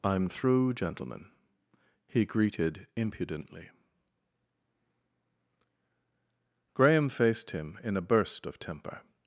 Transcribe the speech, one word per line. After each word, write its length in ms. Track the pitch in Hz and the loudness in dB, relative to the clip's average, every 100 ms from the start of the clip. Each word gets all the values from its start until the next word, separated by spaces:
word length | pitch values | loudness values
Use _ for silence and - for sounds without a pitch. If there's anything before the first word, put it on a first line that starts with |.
"I'm 260 | 101 95 92 | 2 2 0
through, 440 | - 131 127 127 | 0 2 2 2
gentlemen," 580 | 123 85 - 62 53 87 _ _ _ _ _ _ _ _ | -2 -6 -6 -10 -10 -16 _ _ _ _ _ _ _ _
he 180 | 123 | -2
greeted 640 | 104 110 107 - 82 82 - | 0 2 0 2 -2 -2 -12
impudently. 720 | - 110 - 85 78 71 - - _ _ _ _ _ _ _ _ _ _ _ _ _ _ _ _ _ _ _ _ _ _ _ _ _ _ _ _ _ _ | -6 -6 -4 -8 -8 -10 -18 -20 _ _ _ _ _ _ _ _ _ _ _ _ _ _ _ _ _ _ _ _ _ _ _ _ _ _ _ _ _ _
Graham 380 | - 135 156 143 | 4 6 6 2
faced 400 | - 117 113 - | 4 4 4 -6
him 300 | 85 78 90 | -8 -8 -8
in 140 | 113 98 | -4 -4
a 60 | |
burst 440 | 87 113 92 - - | 2 2 2 -6 -12
of 140 | - | -12
temper. 420 | - 76 - - _ _ | -12 -10 -12 -14 _ _